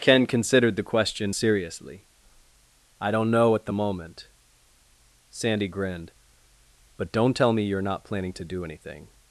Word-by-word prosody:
Ken 130 -2 +7
considered 120 -2 +3
the - - -3
question 110 -2 0
seriously. 100 -4 -2 0.9
"I 100 - -1
don't 110 +1 +1
know 115 -1 +5
at - - -6
the 100 - -5
moment." 100 -5 -5 1.0
Sandy 105 -3 -1
grinned. 90 -2 -7 0.9
"But - - -6
don't 120 +3 +2
tell 120 - +4
me 110 -2 +1
you're 100 -1 -2
not 95 0 -4
planning 95 -3 -6
to 95 - -11
do 90 +2 -8
anything. 80 -2 -14
105 Hz, 150 wpm, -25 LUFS, 95-115 Hz, 1.0 s, Ken